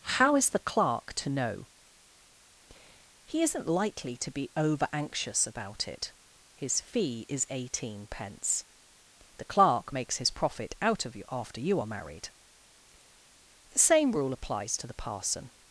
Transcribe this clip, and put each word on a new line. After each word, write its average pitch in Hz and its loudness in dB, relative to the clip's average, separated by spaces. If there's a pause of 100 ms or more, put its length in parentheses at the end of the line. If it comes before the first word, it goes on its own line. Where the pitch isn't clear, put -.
How 277 6
is 269 6
the - 2
clerk - 0
to - -4
know? 123 -2 (1600)
He 311 0
isn't 311 0
likely 165 -2
to - -6
be 139 -4
over 156 2
anxious - -2
about 107 -8
it - -8 (420)
his - -2
fee 131 -2
is 139 -2
eighteen 123 -6
pence. - -4 (720)
The - -8
clerk 147 6
makes 127 -4
his - -2
profit - -2
out 214 2
of 120 -8
you, 98 -12
after 117 -6
you 175 2
are 123 0
married. 98 -10 (1400)
The - 0
same 311 6
rule 139 0
applies 107 -4
to - -10
the 117 -12
parson. 107 -6 (200)